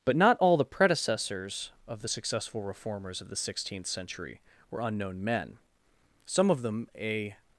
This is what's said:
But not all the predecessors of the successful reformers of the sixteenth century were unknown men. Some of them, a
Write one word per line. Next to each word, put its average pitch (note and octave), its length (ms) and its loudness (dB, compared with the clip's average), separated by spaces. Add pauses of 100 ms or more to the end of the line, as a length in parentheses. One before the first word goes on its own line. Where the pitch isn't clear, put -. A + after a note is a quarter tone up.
But C3 100 4
not G#3+ 240 8
all F3+ 180 6
the C#3 80 4
predecessors A2 1040 0 (180)
of A2+ 140 -8
the - 80 -6
successful A2 560 -4
reformers G2 560 -6
of F#2+ 100 -14
the G2 60 -8
sixteenth - 520 -6
century F2+ 520 -8 (320)
were - 80 -6
unknown G2+ 440 -2
men. F#2+ 320 0 (720)
Some F#3+ 220 4
of C#3 120 4
them, A#2 260 -2 (100)
a G#2+ 380 -4 (220)